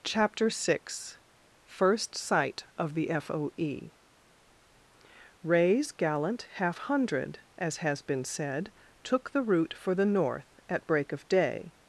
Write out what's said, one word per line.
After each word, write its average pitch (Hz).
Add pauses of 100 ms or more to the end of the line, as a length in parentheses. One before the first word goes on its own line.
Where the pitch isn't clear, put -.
CHAPTER 220
six - (440)
FIRST -
SIGHT - (100)
OF 156
THE 160
F 156
O 151
E 151 (1500)
Ray's 175
gallant 156
half 175
hundred, 156 (180)
as 165
has 143
been 131
said, 147 (320)
took -
the 277
route 180
for 185
the 196
north 156
at -
break 147
of 143
day. 156 (140)